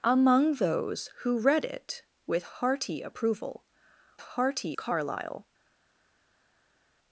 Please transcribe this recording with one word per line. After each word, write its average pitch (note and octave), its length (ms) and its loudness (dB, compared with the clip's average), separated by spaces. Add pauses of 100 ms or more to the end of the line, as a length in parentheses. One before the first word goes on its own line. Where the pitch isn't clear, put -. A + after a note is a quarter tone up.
Among C4 520 6
those D#3+ 540 0 (100)
who A#3+ 200 0
read C#4 260 2
it - 380 -10 (220)
with E3+ 180 0
hearty B3+ 580 -2
approval - 640 -4 (540)
hearty B3+ 580 -4
Carlyle. - 760 -4 (1600)